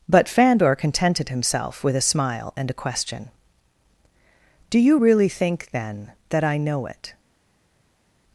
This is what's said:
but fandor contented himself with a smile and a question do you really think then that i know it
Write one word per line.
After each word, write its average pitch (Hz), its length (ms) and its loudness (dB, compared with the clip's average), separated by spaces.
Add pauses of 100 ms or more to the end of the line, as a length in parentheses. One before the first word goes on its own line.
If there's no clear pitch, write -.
but 170 200 6
fandor 226 480 4
contented 160 540 -2
himself 123 540 -4
with 135 120 0
a 135 60 0
smile 120 540 -4
and 135 140 -6
a - 60 -6
question 117 540 -8 (1400)
do 226 100 2
you 277 200 4
really 220 320 4
think 175 420 -4
then 107 420 -8 (160)
that 160 160 0
i 147 120 0
know 147 300 -4
it - 280 -16 (1200)